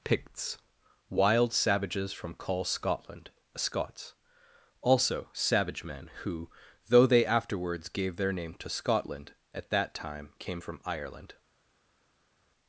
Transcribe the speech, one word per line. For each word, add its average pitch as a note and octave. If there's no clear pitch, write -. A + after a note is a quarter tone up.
~Picts~: -
wild A2
savages G2
from E2+
call F2+
Scotland; -
~Scots~, -
also B2
savage F#2+
men, C#2+
who, E2
though B2
they A#2+
afterwards F2+
gave F#2+
their G2
name E2+
to -
Scotland, D2
at -
that G2
time D2+
came F2
from E2+
Ireland. D2